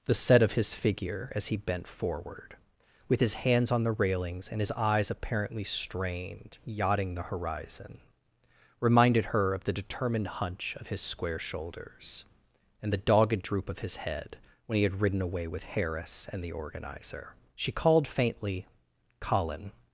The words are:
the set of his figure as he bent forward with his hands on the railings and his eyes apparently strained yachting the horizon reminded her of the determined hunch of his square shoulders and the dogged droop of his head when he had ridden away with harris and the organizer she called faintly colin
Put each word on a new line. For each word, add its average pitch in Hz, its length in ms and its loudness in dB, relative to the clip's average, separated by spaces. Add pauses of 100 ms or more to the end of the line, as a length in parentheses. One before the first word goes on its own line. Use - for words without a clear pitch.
the 120 100 2
set 123 260 8
of 107 120 4
his - 200 0
figure 98 640 -2
as 104 120 0
he 107 100 -2
bent 90 280 -6
forward - 720 -8 (540)
with 127 100 4
his 117 140 4
hands 123 360 2
on 117 140 2
the 113 80 2
railings 90 560 -2
and 110 140 -4
his 104 100 0
eyes 107 400 2
apparently 104 540 -4
strained 92 1000 -6
yachting 101 520 0
the 85 80 -6
horizon 80 760 -8 (800)
reminded 120 460 6
her 98 280 0
of 101 120 -6
the - 80 0
determined 110 540 -2
hunch - 520 -6
of - 80 -12
his 95 140 -4
square 82 380 -2
shoulders - 840 -8 (580)
and 104 120 0
the 98 40 0
dogged 107 440 6
droop 98 260 -4
of 95 120 -8
his - 180 -2
head - 400 -8 (300)
when 110 100 0
he 101 60 6
had 95 180 0
ridden 95 200 2
away 87 260 -2
with 82 160 -6
harris 80 680 -4
and 92 100 -4
the 85 100 -6
organizer 76 840 -8 (180)
she - 200 -4
called 160 340 4
faintly 104 600 -2 (520)
colin 90 540 -2 (200)